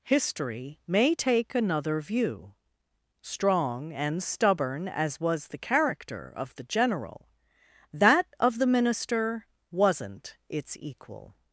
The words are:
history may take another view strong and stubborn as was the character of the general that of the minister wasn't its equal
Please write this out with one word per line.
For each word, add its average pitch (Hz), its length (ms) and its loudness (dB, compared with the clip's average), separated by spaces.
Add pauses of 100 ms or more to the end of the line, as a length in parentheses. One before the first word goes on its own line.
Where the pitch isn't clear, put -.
history 139 840 -2
may 233 280 4
take 240 420 0
another 156 460 0
view 143 540 -4 (640)
strong 156 720 0
and 151 300 -2
stubborn 160 640 0
as 156 320 -4
was 165 300 -2
the - 80 -10
character 226 800 -2
of 135 200 -6
the 123 80 -14
general 160 640 -2 (640)
that 220 340 6 (120)
of 233 200 2
the 254 80 4
minister 233 800 0 (240)
wasn't 165 680 0 (120)
its - 300 -6
equal 104 560 -14 (180)